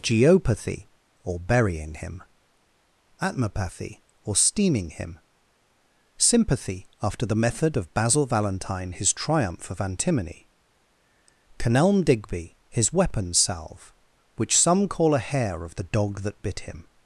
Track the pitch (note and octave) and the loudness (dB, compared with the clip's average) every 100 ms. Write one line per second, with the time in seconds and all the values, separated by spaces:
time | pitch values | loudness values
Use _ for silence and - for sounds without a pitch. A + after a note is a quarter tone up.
0 | - A2+ C3 F#3 - G#2 - F#2 - _ | 2 4 6 6 4 -2 -4 -8 -12 _
1 | _ _ - F2 F2+ B2 G#2+ D#2+ D#2 D2+ | _ _ -10 -8 0 2 2 -2 -10 -12
2 | E2+ F2 - _ _ _ _ _ _ _ | -12 -12 -18 _ _ _ _ _ _ _
3 | _ _ F#3+ C3 A2 - F2+ - G2 - | _ _ -6 -4 -4 -4 -6 -8 -14 -14
4 | _ _ - G2+ - - G3 B2 E2+ - | _ _ -4 2 2 2 2 2 -2 -10
5 | F2+ - _ _ _ _ _ _ _ _ | -10 -12 _ _ _ _ _ _ _ _
6 | _ - - A#3+ A3 C3+ - F#2 - _ | _ 0 4 4 2 0 -2 -10 -14 _
7 | G#2 - G#2+ A2 A#2 - D#3+ C3 F2 - | -6 -2 -2 2 0 0 -2 -2 -4 -2
8 | A2+ D3+ C3+ A#2 G#2 F#2+ - F#2 F2+ F2+ | 2 2 2 0 0 -4 -6 -8 -8 -2
9 | G2+ - - D#3 G2+ F2 - F#2 G2 F#2 | -2 -2 0 0 0 -6 -12 -6 -4 -2
10 | - D3 E2 - _ _ _ _ _ _ | 0 0 -2 -12 _ _ _ _ _ _
11 | _ _ _ _ _ - A#2 A#2+ F3+ G3+ | _ _ _ _ _ -4 2 4 4 4
12 | D#3+ A#2+ - F2+ E2 _ _ - A2 E3+ | 2 2 0 -10 -10 _ _ -2 0 2
13 | F3+ - F2+ F2 - E2+ D#2+ - - _ | 0 0 0 0 0 -2 -10 -18 -20 _
14 | _ _ _ - A2+ - E3+ F3+ G3+ - | _ _ _ -6 0 4 4 4 2 2
15 | D#3+ C#3+ - C#3 A2 E2 E2+ - F2+ A2 | 2 2 0 -2 -2 -4 -10 -10 -2 0
16 | G#2 G2 G2+ - G#2+ - - - - _ | 0 -2 -8 -6 -8 -8 -12 -16 -18 _